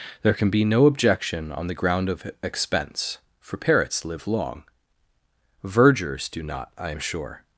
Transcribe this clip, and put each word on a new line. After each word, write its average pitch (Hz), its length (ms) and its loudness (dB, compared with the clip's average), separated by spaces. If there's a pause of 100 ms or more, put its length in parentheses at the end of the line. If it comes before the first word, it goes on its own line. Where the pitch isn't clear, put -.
(240)
There 104 100 6
can 104 160 2
be 107 160 2
no 113 200 6
objection 104 640 2
on 76 160 -6
the 90 80 -6
ground 92 340 0
of 87 220 -6 (100)
expense; - 760 -4 (200)
for - 180 -10
parrots 127 460 0
live 82 240 -8
long. 80 360 -4 (1000)
Vergers 98 640 4
do - 140 -8
not, 71 360 -8
I 82 140 -8
am 76 100 -8
sure. - 440 -8 (160)